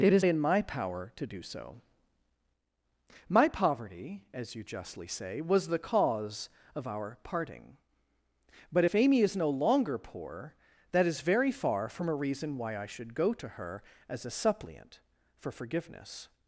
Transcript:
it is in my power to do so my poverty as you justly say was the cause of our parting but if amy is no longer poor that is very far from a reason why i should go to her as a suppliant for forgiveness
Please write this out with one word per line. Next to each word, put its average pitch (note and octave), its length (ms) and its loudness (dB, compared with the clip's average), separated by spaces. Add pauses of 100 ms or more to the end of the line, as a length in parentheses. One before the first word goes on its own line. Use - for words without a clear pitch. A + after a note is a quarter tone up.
it F#3+ 120 6
is F#3+ 120 6
in E3+ 160 4
my D#3+ 220 4
power F#2+ 540 -6
to C#3+ 100 -6
do G2 160 -10
so C2 400 -12 (1500)
my A#3+ 220 6
poverty C#3 840 -2
as B2 240 -8
you A2 80 -8
justly F#2 440 -10
say G#2 340 -6
was E3 280 2
the E3 160 -2
cause A2+ 640 0 (240)
of C3 120 -6
our G#2+ 360 -6
parting C3+ 560 -8 (920)
but F3 140 6
if F3 140 4
amy C4 240 6
is G3 160 4
no E3+ 120 2
longer D#3 480 4
poor F2+ 600 -10 (340)
that F3+ 160 6
is E3 140 0
very A3 320 4
far A2 360 0
from F3 200 -4
a D#3 100 -2
reason C#3 400 -4
why A2 180 -4
i G#2 100 -6
should A#2 280 -12
go F3 200 2
to B2 160 -10
her F#2+ 340 -8 (240)
as - 180 -8
a A#2 60 -6
suppliant - 680 -4 (380)
for C3+ 160 -8
forgiveness - 760 -10 (180)